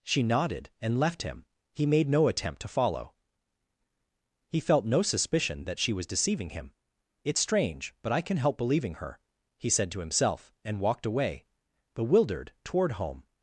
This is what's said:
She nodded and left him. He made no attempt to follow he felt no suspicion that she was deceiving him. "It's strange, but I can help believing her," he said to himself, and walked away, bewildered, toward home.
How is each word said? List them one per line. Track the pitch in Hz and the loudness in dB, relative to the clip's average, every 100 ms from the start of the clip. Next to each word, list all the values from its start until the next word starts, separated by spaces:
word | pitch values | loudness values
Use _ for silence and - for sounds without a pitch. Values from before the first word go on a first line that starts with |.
She | - 143 | 0 0
nodded | 113 120 165 87 - _ | 2 2 0 -4 -10 _
and | 113 123 | -2 2
left | 156 170 | 0 0
him. | - 62 - _ _ | -8 -8 -18 _ _
He | - | -2
made | 147 151 143 | 4 4 4
no | 147 147 | 4 4
attempt | - 85 71 | 2 -4 -6
to | - | -4
follow | - 120 69 58 _ _ _ _ _ _ _ _ _ _ _ _ _ _ | 0 0 0 -8 _ _ _ _ _ _ _ _ _ _ _ _ _ _
he | 165 | -2
felt | - 151 | 4 2
no | 107 139 | 4 2
suspicion | 208 98 - 165 - 71 | 2 0 0 0 0 -4
that | 85 87 | -6 -4
she | - | -2
was | 95 | -2
deceiving | 87 - - 196 87 | -2 -2 0 -2 -4
him. | - 67 _ _ _ _ _ | -8 -12 _ _ _ _ _
"It's | 143 151 | -4 -2
strange, | - 214 117 69 - _ | 0 2 0 -4 -12 _
but | 113 | -2
I | 127 | -2
can | 170 185 | 0 0
help | 139 135 | 0 0
believing | 120 156 113 | 0 0 0
her," | 80 76 - _ _ _ _ | -8 -10 -12 _ _ _ _
he | 120 | -2
said | - 95 | 0 -2
to | 95 | -4
himself, | 80 - 120 82 - _ | -4 0 0 0 -12 _
and | 110 104 | -8 -2
walked | 98 117 | 0 0
away, | 113 117 120 67 _ _ _ _ _ | -2 -2 -2 -4 _ _ _ _ _
bewildered, | - 117 196 160 76 - _ | -6 4 4 4 -4 -8 _
toward | - 180 180 | -4 -2 -2
home. | 110 80 65 - _ | -2 -6 -8 -18 _